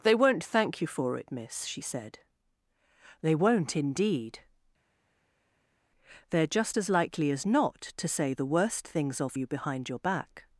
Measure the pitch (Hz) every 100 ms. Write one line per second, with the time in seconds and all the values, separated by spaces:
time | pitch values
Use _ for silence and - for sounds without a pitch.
0 | 220 226 269 190 - 226 220 - 170 -
1 | 127 123 - 127 113 - - - - 131
2 | 110 - _ _ _ _ _ _ _ _
3 | - - 160 156 202 233 151 165 143 135
4 | 214 151 113 - _ _ _ _ _ _
5 | _ _ _ _ _ _ _ _ _ _
6 | _ - _ 170 156 214 220 226 196 185
7 | 170 - 147 139 196 277 233 - - -
8 | - - 139 131 139 160 214 - - 165
9 | 143 131 135 135 131 143 151 135 127 123
10 | 180 180 - - _